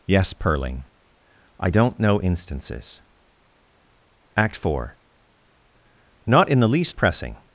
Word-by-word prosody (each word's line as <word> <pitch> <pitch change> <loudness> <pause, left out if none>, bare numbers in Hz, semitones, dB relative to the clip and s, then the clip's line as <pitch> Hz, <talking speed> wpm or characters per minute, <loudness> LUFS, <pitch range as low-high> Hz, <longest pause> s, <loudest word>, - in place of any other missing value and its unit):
Yes 95 -1 +4
purling. 65 -4 -3 0.8
I - - -1
don't 110 +6 +2
know 105 -1 +2
instances. 90 -6 -5 1.3
Act 105 -1 +1
Four. 65 -5 -5 1.3
Not - - +5
in 135 -3 +4
the 115 - +5
least 155 +8 0
pressing. - - 0
95 Hz, 105 wpm, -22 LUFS, 75-110 Hz, 1.3 s, Not